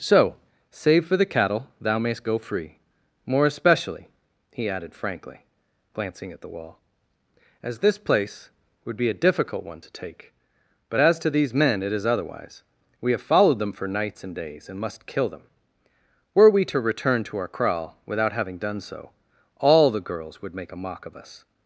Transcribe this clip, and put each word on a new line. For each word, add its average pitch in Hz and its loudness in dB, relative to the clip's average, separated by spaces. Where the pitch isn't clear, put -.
"So, 123 4
save 165 2
for 180 0
the 185 0
cattle, 107 0
thou 110 0
mayst 117 -4
go 113 -2
free; 85 -8
more 135 2
especially," 143 0
he 117 -6
added 90 -8
frankly, 87 -8
glancing 98 -6
at 85 -16
the 87 -14
wall, 82 -14
"as 117 -8
this 202 2
place - -2
would 113 -8
be 120 0
a 104 -2
difficult 135 0
one 85 -14
to - -20
take. - -16
But 113 0
as 160 4
to 156 -2
these 139 0
men 127 2
it 101 -4
is 104 -4
otherwise; 80 -4
we 123 0
have 110 -4
followed 165 4
them 104 -4
for 98 -8
nights 104 -6
and 92 -10
days, 76 -10
and 95 -12
must - -8
kill 127 -2
them. 78 -18
Were 214 10
we 196 4
to 139 -2
return 113 0
to 104 -6
our 92 -6
kraal 87 -2
without 110 -2
having 95 -6
done 104 -6
so, - -14
all 147 6
the 107 -4
girls 80 -8
would 92 -10
make 90 -10
a 90 -10
mock 92 -10
of 80 -14
us. - -20